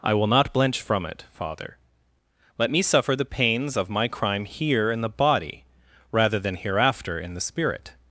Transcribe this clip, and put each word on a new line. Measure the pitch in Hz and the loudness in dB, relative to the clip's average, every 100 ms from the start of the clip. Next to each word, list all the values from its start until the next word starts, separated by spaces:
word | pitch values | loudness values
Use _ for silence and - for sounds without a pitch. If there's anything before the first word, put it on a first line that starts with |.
I | - | 2
will | 107 104 | 2 4
not | 127 135 | 4 4
blench | 127 131 - | 2 2 0
from | - 104 | -2 -2
it, | 82 - - | -2 -12 -18
father | - 80 78 - - _ _ _ _ _ _ _ - | -10 -8 -8 -14 -16 _ _ _ _ _ _ _ -2
let | 117 | 0
me | 156 | 2
suffer | 190 143 135 | 4 2 2
the | 135 | -2
pains | 139 - 120 117 143 | -2 0 0 2 -2
of | 123 95 | -4 -2
my | 104 117 | -2 -2
crime | - 107 101 | -2 -2 -2
here | 104 - 156 120 110 | -6 -6 -2 0 0
in | 113 | -2
the | 113 | -6
body, | - 143 123 80 - _ _ _ _ _ | 0 2 2 -2 -14 _ _ _ _ _
rather | 110 110 104 | 2 4 2
than | 98 92 | -2 -4
hereafter | 104 98 131 - - 82 | -2 2 2 2 -8 -8
in | 87 | -8
the | 87 | -8
spirit!" | - - 156 - - - _ | -8 -4 -4 -4 -12 -20 _